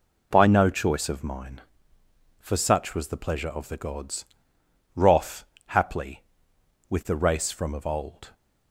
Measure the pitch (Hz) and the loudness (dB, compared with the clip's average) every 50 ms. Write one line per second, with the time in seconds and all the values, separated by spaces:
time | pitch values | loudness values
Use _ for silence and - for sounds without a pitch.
0 | _ _ _ _ _ _ - 95 101 101 101 101 95 95 90 - - 92 76 73 | _ _ _ _ _ _ 4 6 6 8 6 6 4 4 0 0 -2 -2 -2 -2
1 | - - 73 69 76 73 67 65 65 65 65 - - _ _ _ _ _ _ _ | -4 -8 -8 -8 -8 -10 -10 -10 -12 -14 -18 -18 -20 _ _ _ _ _ _ _
2 | _ _ _ _ _ _ _ _ _ - 98 90 - - 107 90 - - - 85 | _ _ _ _ _ _ _ _ _ -4 -4 -2 2 2 2 0 0 -6 -8 -8
3 | 78 - 87 80 - - 82 76 85 80 71 76 73 - 78 76 - 76 71 71 | -6 -6 -10 -10 -6 -6 -6 -6 -6 -8 -8 -10 -10 -10 -12 -10 -10 -10 -10 -10
4 | 69 73 - - - _ _ _ _ _ _ _ _ _ _ _ _ _ _ 90 | -10 -10 -12 -12 -14 _ _ _ _ _ _ _ _ _ _ _ _ _ _ 4
5 | 92 98 87 78 - - - - - _ _ _ _ - - 101 90 - - 87 | 6 6 6 6 4 -4 -16 -18 -20 _ _ _ _ 0 2 2 2 2 -6 -10
6 | 69 67 67 _ _ _ _ _ _ _ _ _ _ _ _ _ _ _ 95 85 | -10 -10 -16 _ _ _ _ _ _ _ _ _ _ _ _ _ _ _ -4 -4
7 | - - 87 76 85 85 82 80 - - - - 87 78 73 73 - 80 78 76 | -2 -2 -2 2 2 2 2 0 -4 -8 -6 -6 -8 -6 -6 -6 -6 -6 -6 -6
8 | 71 71 73 _ - - _ _ _ _ _ _ _ _ | -6 -10 -16 _ -20 -20 _ _ _ _ _ _ _ _